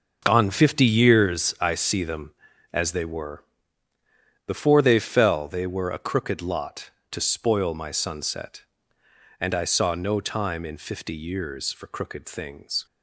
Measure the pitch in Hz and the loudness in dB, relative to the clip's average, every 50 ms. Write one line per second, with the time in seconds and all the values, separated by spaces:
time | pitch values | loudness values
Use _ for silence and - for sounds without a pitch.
0 | _ _ _ _ _ - 107 117 107 98 95 - 156 143 - - 135 117 107 113 | _ _ _ _ _ 4 4 6 4 4 4 4 4 4 6 4 4 4 6 6
1 | 120 123 117 110 104 92 87 82 - - - _ 87 87 85 - - - - 98 | 8 8 8 8 6 4 0 -2 -4 -6 -4 _ -2 -2 -2 -2 -4 -2 -2 -2
2 | 87 82 80 78 73 69 _ _ _ _ _ _ _ _ - 82 87 85 87 90 | -2 -2 -6 -8 -8 -12 _ _ _ _ _ _ _ _ -4 -4 -4 -2 -2 -4
3 | 82 82 80 80 76 76 73 - _ _ _ _ _ _ _ _ _ _ _ _ | -6 -4 -6 -8 -8 -10 -12 -14 _ _ _ _ _ _ _ _ _ _ _ _
4 | _ _ _ _ _ _ _ _ _ - 95 - - 151 147 147 135 131 117 110 | _ _ _ _ _ _ _ _ _ -10 -10 -2 4 6 6 6 8 6 4 4
5 | - - - 123 113 104 85 76 73 76 92 90 92 92 90 95 92 90 90 90 | 2 2 4 4 4 4 4 0 -4 -6 -6 -6 -4 -4 -4 -4 -4 -4 -6 -6
6 | _ - - 131 - - 101 80 87 87 87 78 71 73 - - - - _ _ | _ -4 -4 -4 -2 -4 -6 -6 -4 -4 -4 -4 -6 -8 -12 -16 -20 -20 _ _
7 | _ _ - 110 - - - - - 117 110 101 95 85 80 80 78 76 71 - | _ _ -8 -6 -4 -4 -6 -2 0 0 2 2 0 -2 -4 -6 -8 -8 -6 -6
8 | - - 80 76 71 - - 50 - - - - _ _ _ _ _ _ _ _ | -6 -6 -6 -6 -8 -8 -8 -8 -12 -14 -16 -20 _ _ _ _ _ _ _ _
9 | _ _ _ _ _ _ _ _ 92 90 92 87 87 - - - 107 87 85 87 | _ _ _ _ _ _ _ _ -4 -2 -2 -2 -2 -2 0 0 0 0 0 -2
10 | 87 101 107 104 - - - 110 104 92 85 82 82 80 76 78 - - 104 - | -2 -2 -2 -2 -4 -4 -4 -4 -4 -4 -4 -6 -8 -10 -10 -12 -10 -10 -10 -10
11 | - - 85 78 78 85 92 98 85 73 67 67 - - - - - - - - | -8 -10 -10 -8 -6 -6 -6 -6 -6 -6 -8 -8 -8 -10 -10 -10 -14 -14 -8 -10
12 | 92 _ - - - - - - 82 71 71 76 - _ - - - _ _ _ | -8 _ -8 -14 -14 -12 -12 -10 -10 -10 -12 -16 -14 _ -8 -8 -8 _ _ _